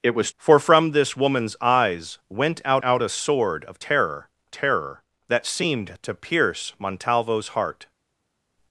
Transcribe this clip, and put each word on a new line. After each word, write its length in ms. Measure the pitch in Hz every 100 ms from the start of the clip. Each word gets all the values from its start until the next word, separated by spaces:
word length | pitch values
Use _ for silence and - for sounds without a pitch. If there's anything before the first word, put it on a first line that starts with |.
It 120 | 123
was 160 | 113 104 -
for 220 | - 147
from 320 | - 160 160
this 240 | 147 135
woman's 400 | 131 139 135 110 -
eyes 580 | 123 127 110 87 80 - _
went 320 | 101 147 165
out 180 | 135 135
out 200 | 127 127
a 80 | 113
sword 560 | - - 143 104 78
of 160 | - 95
terror 500 | - 143 90 73 - _ _
terror 520 | - 143 107 71 - _ _ _
that 160 | 117 -
seemed 520 | - 180 131 87 87
to 120 | -
pierce 600 | 107 - 165 110 80 - -
Montalvo's 720 | 98 95 - 120 113 110 104
heart. 360 | 113 90 - - _ _ _ _ _ _ _ _